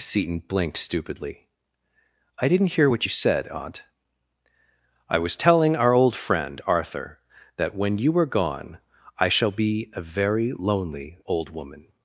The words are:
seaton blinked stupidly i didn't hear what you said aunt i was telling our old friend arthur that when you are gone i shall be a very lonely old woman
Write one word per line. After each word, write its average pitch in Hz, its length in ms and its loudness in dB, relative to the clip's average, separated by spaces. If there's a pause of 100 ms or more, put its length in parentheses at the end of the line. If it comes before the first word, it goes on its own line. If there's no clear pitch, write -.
seaton 85 380 -2
blinked 87 380 -2
stupidly - 680 -6 (920)
i 127 80 2
didn't 180 260 2
hear 147 160 6
what 123 180 2
you 110 60 0
said 80 400 0
aunt 73 360 -10 (1200)
i - 100 0
was 85 180 -2
telling 160 400 4
our 123 160 4
old 123 220 4
friend 71 520 -2
arthur 80 520 -2 (380)
that 82 180 -2
when 101 240 0
you 147 200 2
are 170 80 2
gone 85 520 -2 (400)
i 92 100 4
shall 104 220 2
be 107 440 -2
a 92 80 -8
very 101 500 0
lonely 87 760 -4
old 82 240 -2
woman 76 380 -12 (160)